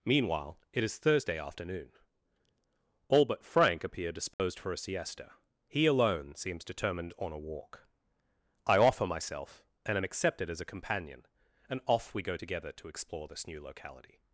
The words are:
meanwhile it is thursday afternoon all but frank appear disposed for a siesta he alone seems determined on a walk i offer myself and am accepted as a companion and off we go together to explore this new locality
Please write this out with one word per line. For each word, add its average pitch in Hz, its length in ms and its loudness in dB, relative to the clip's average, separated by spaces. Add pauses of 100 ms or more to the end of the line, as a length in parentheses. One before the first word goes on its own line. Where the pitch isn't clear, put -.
meanwhile 85 560 2 (140)
it 123 100 0
is 110 140 -4
thursday 147 420 2
afternoon 82 520 -8 (1160)
all 143 160 10
but 117 200 -4
frank 117 380 4
appear 85 300 -4
disposed 90 460 -4
for 95 120 -6
a 85 60 -4
siesta - 560 -8 (340)
he 156 200 2
alone 98 500 2
seems 85 260 -8
determined 87 560 -4
on 85 140 -6
a 78 60 -8
walk 78 460 -10 (800)
i 101 120 6
offer 113 300 6
myself 82 580 -6 (200)
and 104 120 0
am 95 80 0
accepted 95 480 -2
as 82 100 -6
a - 100 -10
companion 85 540 -6 (420)
and 131 200 -6
off 117 260 2
we 104 80 -2
go 90 160 -4
together 85 380 -6
to - 160 -16
explore 78 400 -10
this - 180 -12
new 76 160 -12
locality 67 560 -16 (140)